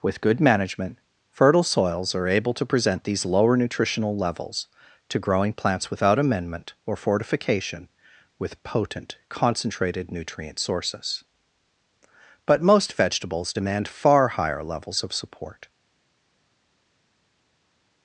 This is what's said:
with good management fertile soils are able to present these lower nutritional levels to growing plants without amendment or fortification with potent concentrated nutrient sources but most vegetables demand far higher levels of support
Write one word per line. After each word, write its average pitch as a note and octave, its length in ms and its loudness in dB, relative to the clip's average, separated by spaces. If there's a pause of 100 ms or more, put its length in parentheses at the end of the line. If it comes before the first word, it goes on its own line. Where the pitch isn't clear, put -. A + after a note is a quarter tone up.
with G2 200 -2
good A2+ 200 2
management G2 560 2 (320)
fertile D#3 340 6
soils F#2 520 0
are F2+ 120 -2
able A2 280 2
to B2+ 100 -4
present A2 380 0
these G2+ 220 -4
lower G#2 300 4
nutritional A#2 640 0
levels - 500 -4 (420)
to A2 100 -2
growing G2 340 2
plants - 380 -2
without G2+ 260 4
amendment F2+ 560 -2 (140)
or G#2+ 80 -2
fortification G2+ 920 -2 (520)
with - 240 -6
potent - 540 -6 (120)
concentrated F#2 840 -2
nutrient E2 460 -10
sources - 680 -6 (1200)
but D3+ 160 4
most G3 300 4
vegetables F2 600 -2
demand G2 380 -2
far C#3+ 400 4
higher D2+ 340 -2
levels D#2 400 -6
of F#2 100 -10
support - 540 -12 (2500)